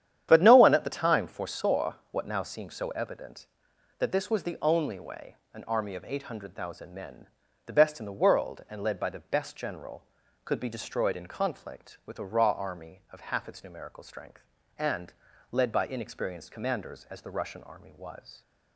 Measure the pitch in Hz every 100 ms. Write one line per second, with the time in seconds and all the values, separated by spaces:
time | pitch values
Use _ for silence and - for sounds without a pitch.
0 | _ _ - 160 196 254 180 147 - -
1 | 170 143 90 - 95 - 202 82 67 -
2 | _ 87 101 104 92 - 92 - 87 -
3 | 113 92 62 60 - _ _ _ _ _
4 | 123 190 196 214 175 - 156 165 147 95
5 | 78 - - - _ 110 - 113 104 92
6 | 104 135 - 110 98 87 90 82 82 92
7 | 82 58 - _ _ _ - 110 151 -
8 | 113 101 190 135 65 69 - 107 104 95
9 | 92 87 - 147 143 - 113 87 65 58
10 | _ _ _ _ - 127 120 113 - 123
11 | 104 90 90 - 196 - - 67 - -
12 | - 117 95 113 110 - 98 90 82 90
13 | _ 92 - 120 - - 92 85 73 -
14 | 85 - 73 - _ _ _ - 151 95
15 | 87 _ _ - _ 123 123 107 92 127
16 | 110 - 98 87 - - 120 117 71 69
17 | - 95 104 92 87 - - 87 85 78
18 | 87 - - - _ _ _